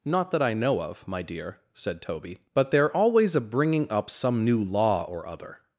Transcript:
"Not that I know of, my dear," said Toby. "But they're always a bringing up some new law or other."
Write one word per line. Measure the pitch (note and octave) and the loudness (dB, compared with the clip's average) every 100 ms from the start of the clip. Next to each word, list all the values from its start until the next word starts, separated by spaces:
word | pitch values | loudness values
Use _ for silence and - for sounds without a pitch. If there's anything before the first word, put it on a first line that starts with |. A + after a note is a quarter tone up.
"Not | C#3+ F3+ F3+ | -2 -2 0
that | D#3+ | 0
I | B2+ | 0
know | A2 B2 G#2+ | 2 0 0
of, | D#2+ F2 - | -2 -10 -8
my | F#2 | -8
dear," | E2+ E2+ D#2+ - _ | -6 -8 -8 -12 _
said | - G2+ E2+ | -8 -6 -6
Toby. | - D#2+ F2 F2 _ | -8 -8 -8 -16 _
"But | C#3 C3+ | 0 2
they're | D3 D3+ | 4 4
always | E3+ A3 A3+ G#3+ | 4 4 4 4
a | D#3+ | 0
bringing | A2 A#2+ D#3 D#3 D3 | 0 0 2 2 0
up | G#2 - | -2 -2
some | - B2+ A#2+ A2+ | -4 0 2 2
new | A#2 | 2
law | G2 G2+ A2 F#2 | 2 2 2 2
or | E2 F2 F2 | -2 -8 -10
other." | E2 - - _ | -12 -14 -18 _